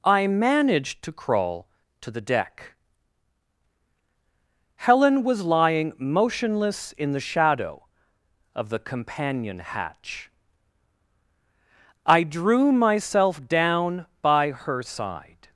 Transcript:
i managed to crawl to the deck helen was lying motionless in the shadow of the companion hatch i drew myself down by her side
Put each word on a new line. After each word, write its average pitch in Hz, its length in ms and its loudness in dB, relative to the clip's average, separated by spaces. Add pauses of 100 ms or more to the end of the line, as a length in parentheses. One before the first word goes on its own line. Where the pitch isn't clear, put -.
i 196 240 2
managed 220 760 0
to - 80 -10
crawl 90 580 -2 (320)
to 123 100 -12
the 110 100 -8
deck 104 540 -4 (2000)
helen 269 480 4
was 226 200 0
lying 160 560 2
motionless 208 920 -2
in 147 180 -4
the 139 80 -4
shadow 131 640 -2 (720)
of 104 140 -6
the 110 100 -4
companion 123 800 -8
hatch - 720 -12 (1700)
i 165 180 6
drew 202 480 2
myself 208 760 0
down 170 600 0 (160)
by 147 260 2
her 127 320 -6
side - 760 -12